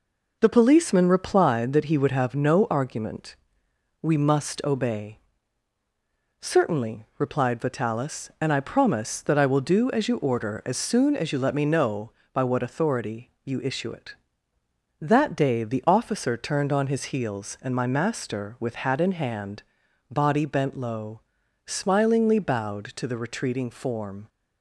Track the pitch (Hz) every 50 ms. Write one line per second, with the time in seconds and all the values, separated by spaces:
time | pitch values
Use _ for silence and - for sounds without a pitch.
0 | _ _ _ _ _ _ _ _ - 208 - 240 226 247 294 330 339 - - 180
1 | 180 180 185 185 - - - 196 180 143 117 117 117 127 139 151 151 143 165 143
2 | 135 139 131 135 127 123 - 143 143 147 160 185 226 - 165 143 135 123 - 120
3 | 110 92 - - - - - _ _ _ _ _ _ _ _ _ _ _ _ _
4 | - 160 165 147 143 147 151 147 - - - - - 147 143 127 131 120 110 104
5 | 104 104 107 _ _ _ _ _ _ _ _ _ _ _ _ _ _ _ _ _
6 | _ _ _ _ _ _ _ _ - - - 359 349 - 175 143 117 110 113 110
7 | 113 _ _ _ 151 - - 147 135 123 120 117 - 123 - - 131 117 110 113
8 | 127 156 - - - - _ _ 160 156 147 139 139 - - 269 277 226 143 107
9 | - - - - - - 151 147 143 135 135 139 127 - 180 208 240 262 - 226
10 | 208 - 247 - 147 139 123 117 117 104 107 - _ - 127 - - - - 240
11 | 269 294 294 - 170 151 - 131 131 127 - 147 151 147 156 165 143 110 104 104
12 | 107 107 _ _ _ _ _ 131 131 123 123 123 123 - - - 165 156 135 120
13 | 107 104 110 113 120 _ _ _ _ 135 131 120 - 135 - - - 113 113 -
14 | _ - - _ _ _ _ _ _ _ _ _ _ _ _ _ _ _ _ _
15 | 160 147 220 269 302 - 165 - 156 135 120 117 113 107 131 127 - 156 185 226
16 | 240 - 214 - - 131 117 113 - - 151 143 143 139 143 139 135 131 143 131
17 | - - - 135 120 107 101 98 107 - - - - 135 127 123 123 123 127 139
18 | 170 220 226 - - - 113 104 101 101 120 _ - 160 - - - 135 131 135
19 | 170 196 185 165 151 120 117 104 101 101 104 - _ _ _ _ _ _ _ _
20 | _ _ 123 147 147 147 143 147 156 147 - 139 135 139 135 139 127 120 113 110
21 | 107 107 110 110 _ _ _ _ _ _ _ _ _ - - - - 202 185 202
22 | 220 226 233 226 226 220 220 220 170 - 131 117 107 104 101 104 101 - - -
23 | - 120 123 113 120 117 - - - 131 123 135 127 117 - - - 135 120 110
24 | 104 101 98 98 104 _ _ _ _ _ _ _